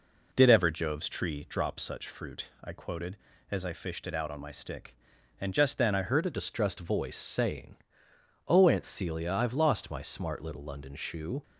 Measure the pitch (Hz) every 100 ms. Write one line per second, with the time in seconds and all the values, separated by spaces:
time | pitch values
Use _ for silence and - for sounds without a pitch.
0 | _ _ _ - 127 107 87 78 80 76
1 | - - 90 73 71 95 76 - - 67
2 | - - 73 64 - _ - 87 - 85
3 | 87 104 _ _ _ 98 90 85 95 -
4 | - 80 76 76 73 73 - 76 - _
5 | _ _ _ _ 98 117 139 - 113 98
6 | 87 135 170 98 - - 104 - 87 104
7 | 67 - - - 117 76 - - _ _
8 | _ _ _ _ - 180 185 98 - -
9 | 87 80 85 95 120 127 156 117 - 73
10 | - - 85 76 80 80 73 71 71 -
11 | - 80 78 135 -